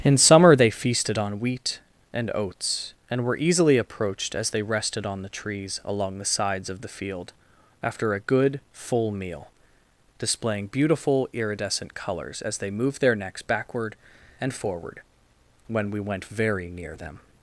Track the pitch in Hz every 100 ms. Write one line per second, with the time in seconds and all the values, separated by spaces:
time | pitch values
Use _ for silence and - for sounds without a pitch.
0 | 143 135 - 160 175 135 117 - 123 117
1 | - 107 101 104 120 127 - - _ _
2 | _ 117 113 - 98 - - - - _
3 | _ 123 120 117 160 175 160 131 107 -
4 | 104 95 - - 110 110 104 110 - 113
5 | 101 98 95 - 107 101 98 - - 101
6 | 98 98 98 - 101 95 95 95 - -
7 | 101 92 90 _ _ _ _ _ 120 -
8 | 113 101 - 131 139 139 _ - - 120
9 | 110 101 92 76 - _ _ _ _ _
10 | _ _ 117 - 117 104 101 127 151 151
11 | - 135 127 127 110 104 101 - 101 -
12 | - 87 65 - - - 98 101 135 139
13 | 131 107 95 - - 110 - 123 110 -
14 | - - - - 131 - 110 87 85 -
15 | - _ _ _ _ _ - 110 104 104
16 | 101 95 - 104 110 98 87 87 85 82
17 | 82 76 _ _